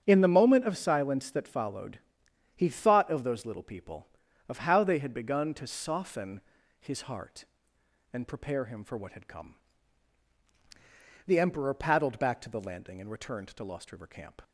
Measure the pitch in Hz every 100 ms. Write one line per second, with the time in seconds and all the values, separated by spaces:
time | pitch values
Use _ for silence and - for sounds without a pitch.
0 | - 196 185 175 240 262 240 175 - 147
1 | 139 135 - 147 - 131 107 98 95 98
2 | _ _ _ _ _ _ 180 - 220 208
3 | 196 156 123 113 113 95 - 95 - 76
4 | - _ _ _ - - 135 185 196 160
5 | 139 117 117 143 151 147 123 - - 165
6 | 185 120 98 98 _ _ _ _ - 135
7 | - 107 - - - _ _ _ _ _
8 | _ 123 120 120 - 139 113 113 101 117
9 | 98 104 - 82 80 - _ _ _ _
10 | _ _ _ _ _ _ _ - _ -
11 | - - - 175 180 156 139 139 156 151
12 | 143 117 131 120 117 110 95 87 - 92
13 | 101 110 - 113 95 - 101 87 - 90
14 | 82 - 76 - _